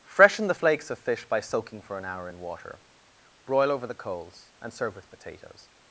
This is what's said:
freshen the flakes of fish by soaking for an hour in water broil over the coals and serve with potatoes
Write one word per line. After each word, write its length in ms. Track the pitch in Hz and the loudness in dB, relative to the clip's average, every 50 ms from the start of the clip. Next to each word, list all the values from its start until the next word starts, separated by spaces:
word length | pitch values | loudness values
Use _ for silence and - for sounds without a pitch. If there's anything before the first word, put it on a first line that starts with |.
| _ | _
freshen 440 | - - - 196 202 - - 214 | -6 8 10 10 10 10 2 0
the 80 | 190 | -2
flakes 380 | 175 - - 160 156 135 - - | 0 2 4 2 2 2 -2 -10
of 80 | 123 - | -10 -6
fish 280 | - - 117 - - | -2 -4 -4 -4 -2
by 140 | - 117 107 | -2 -2 -2
soaking 400 | - - - 117 104 - 113 107 | -2 -2 -2 -2 -2 -4 -14 -16
for 180 | - - 101 95 | -12 -10 -10 -8
an 60 | 95 | -8
hour 240 | 95 92 92 90 | -8 -8 -8 -10
in 120 | 90 87 90 | -12 -12 -10
water 420 | 90 87 85 85 - - - - - - - - - - _ - - - - - - | -10 -10 -10 -10 -12 -16 -16 -16 -20 -20 -20 -20 -20 -20 _ -20 -20 -20 -20 -20 -6
broil 240 | - 135 135 139 143 | 0 2 2 4 2
over 160 | 143 131 123 | 0 -2 -4
the 80 | 113 117 | -8 -10
coals 580 | - - 110 92 87 82 87 - - - - - - | -10 -8 -8 -8 -8 -10 -14 -18 -20 -20 -20 -20 -14
and 120 | - 117 - | -14 -12 -6
serve 220 | - 123 110 92 | -4 -6 -6 -6
with 140 | 98 - - | -10 -20 -20
potatoes 640 | - - - 87 78 - - - - - - - _ - - - | -20 -16 -16 -16 -16 -14 -18 -20 -20 -20 -20 -20 _ -20 -20 -20